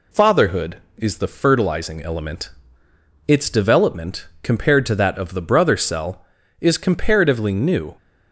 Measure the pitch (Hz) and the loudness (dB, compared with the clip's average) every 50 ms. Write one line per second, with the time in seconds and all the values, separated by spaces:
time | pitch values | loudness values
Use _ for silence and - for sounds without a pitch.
0 | _ _ _ - 208 220 208 160 110 87 92 90 82 82 82 - _ _ _ - | _ _ _ 4 4 4 6 4 2 2 0 -4 -4 -6 -10 -14 _ _ _ -6
1 | 110 107 - - 98 - - - - 139 135 120 107 87 78 82 80 - 80 80 | -6 -6 -4 -4 -6 -6 -6 -2 2 2 2 2 2 -2 -2 -4 -6 -8 -10 -10
2 | - 82 82 82 76 76 78 - - - - - _ - _ _ _ _ _ _ | -8 -8 -8 -6 -6 -8 -10 -10 -12 -16 -16 -20 _ -20 _ _ _ _ _ _
3 | _ _ _ _ _ - 147 143 - - - 113 98 101 123 160 - - - 85 | _ _ _ _ _ 0 2 2 0 -2 -2 0 2 4 4 4 4 0 -2 -6
4 | 80 85 - - - - - - - - 120 107 - 156 147 139 131 - 110 98 | -10 -10 -10 -12 -16 -18 -20 -10 -4 -2 -2 0 2 2 2 2 2 0 0 0
5 | 101 92 - 98 95 85 90 92 85 85 113 156 180 160 113 92 - - 85 80 | 0 0 0 -4 -8 -6 -6 -8 -2 0 2 2 4 2 0 0 -2 -6 -6 -6
6 | 78 87 95 - _ _ _ _ _ _ _ _ - 170 160 - - 185 180 180 | -6 -8 -10 -12 _ _ _ _ _ _ _ _ 0 0 0 0 -2 -2 -2 0
7 | - - 214 208 175 147 131 113 107 104 98 98 120 175 185 90 78 73 - _ | 2 2 4 4 4 2 2 0 -2 -2 -2 0 0 0 -2 -2 -4 -8 -14 _
8 | _ _ _ _ _ _ | _ _ _ _ _ _